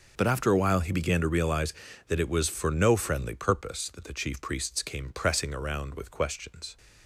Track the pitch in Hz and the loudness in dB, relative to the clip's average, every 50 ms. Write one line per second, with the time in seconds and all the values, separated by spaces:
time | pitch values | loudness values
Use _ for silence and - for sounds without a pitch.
0 | - - - - 101 117 127 127 - 117 101 95 98 98 98 92 82 87 - 92 | -20 -18 -2 0 2 2 2 2 4 4 6 6 6 6 4 4 2 0 -2 0
1 | 80 87 90 85 80 80 82 85 82 80 80 78 78 76 - - - - - - | 2 2 2 2 2 2 2 2 2 2 2 0 0 -2 -4 -10 -18 -20 -20 -20
2 | _ _ 85 82 80 - 82 82 78 80 - - - 80 78 80 95 113 117 104 | _ _ 0 0 0 2 2 0 0 0 -2 -2 -2 0 2 4 6 6 6 4
3 | - - 78 69 62 57 57 - - - - - - - - - - - - - | 2 -2 -2 -2 -2 -6 -8 -4 0 0 0 0 -2 -10 -8 -8 -10 -10 -12 -14
4 | - - 71 - - 71 65 - - - 71 67 - - - - - - - 69 | -14 -12 -8 -6 -4 -4 -6 -6 -6 -6 -4 -4 -4 -4 -6 -6 -6 -6 -8 -8
5 | 67 67 - - - 90 78 - - 73 69 65 69 73 73 71 71 69 69 - | -8 -8 -8 0 0 0 2 0 -2 -4 -6 -6 -4 -4 -4 -4 -6 -8 -10 -10
6 | - - - - 76 71 - - - - - - - - - _ - - _ - | -12 -12 -2 -2 -2 -2 -2 -10 -12 -16 -14 -14 -14 -14 -14 _ -20 -20 _ -20
7 | - | -20